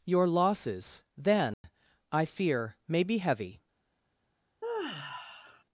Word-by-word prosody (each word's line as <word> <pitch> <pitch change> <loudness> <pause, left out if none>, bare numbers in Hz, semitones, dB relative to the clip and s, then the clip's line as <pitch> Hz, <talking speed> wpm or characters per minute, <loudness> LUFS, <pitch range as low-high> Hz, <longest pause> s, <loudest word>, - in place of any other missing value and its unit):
"Your 180 -1 +4
losses, 175 - +1
then, 185 - +2 0.4
I 155 +1 +3
fear, 140 - -1
may 170 +2 +3
be 225 +4 0
heavy." 185 - -2
175 Hz, 85 wpm, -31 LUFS, 145-190 Hz, 0.4 s, Your